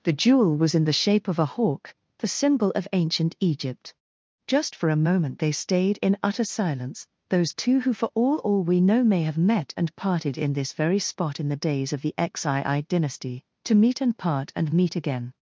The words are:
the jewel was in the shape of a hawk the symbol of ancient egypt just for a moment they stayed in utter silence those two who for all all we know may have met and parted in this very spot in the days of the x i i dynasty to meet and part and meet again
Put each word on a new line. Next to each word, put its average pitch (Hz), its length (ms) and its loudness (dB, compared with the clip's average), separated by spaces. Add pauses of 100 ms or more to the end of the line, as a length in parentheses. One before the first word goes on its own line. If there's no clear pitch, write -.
the 165 100 0
jewel 214 440 4
was 156 160 2
in 160 120 4
the 151 80 2
shape 208 340 0
of 165 100 -2
a 160 80 2
hawk 156 480 -4 (240)
the 226 100 -4
symbol 262 440 0
of - 200 -4
ancient 165 480 0
egypt 147 540 -4 (540)
just - 280 -2
for 165 140 0
a 156 160 2
moment 165 320 0
they 156 140 0
stayed 185 500 -2
in 196 220 0
utter 202 200 -2
silence 147 640 -4 (220)
those 175 240 2
two 254 280 0
who 247 120 0
for 220 220 -2
all 262 240 2
all 202 240 0
we 180 180 2
know 214 240 4
may 190 200 4
have 156 120 -2
met 180 400 0
and 165 200 -2
parted 160 420 -2
in 143 160 -2
this 139 180 -4
very 170 280 0
spot - 380 -6
in 147 120 -4
the 147 60 -2
days 143 360 -2
of 139 80 -4
the 151 160 -4
x - 300 -4
i 139 180 0
i 143 240 0
dynasty 139 560 -4 (200)
to 226 100 0
meet 226 260 4
and 247 160 0
part 165 400 -4
and 160 160 -2
meet 175 240 2
again 127 380 -4 (200)